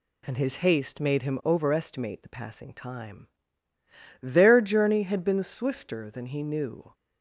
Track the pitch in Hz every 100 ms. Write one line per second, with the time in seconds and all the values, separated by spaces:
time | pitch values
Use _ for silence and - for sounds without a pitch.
0 | _ _ - 127 135 - 180 156 131 -
1 | 147 139 131 131 151 170 151 156 - -
2 | 113 85 - 120 110 - - - 123 127
3 | 110 101 113 _ _ _ _ _ _ -
4 | - - 127 143 202 247 202 214 208 214
5 | 190 196 175 196 185 - 269 - - 113
6 | 107 123 123 147 151 151 135 - - _
7 | _ _